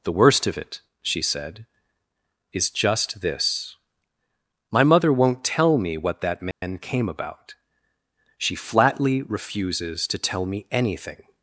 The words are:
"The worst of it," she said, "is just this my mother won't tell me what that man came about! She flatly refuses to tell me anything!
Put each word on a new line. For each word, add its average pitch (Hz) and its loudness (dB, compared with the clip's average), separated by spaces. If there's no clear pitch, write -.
"The 95 -2
worst 107 4
of 87 -4
it," - -12
she 80 -4
said, 82 -8
"is - -2
just - -2
this - -4
my 120 4
mother 160 6
won't 127 4
tell 160 2
me 85 -2
what 85 -2
that 87 -4
man 92 -6
came 123 -2
about! - -10
She - -6
flatly 131 2
refuses 92 -4
to 90 -4
tell 92 -2
me 98 -4
anything! 107 -2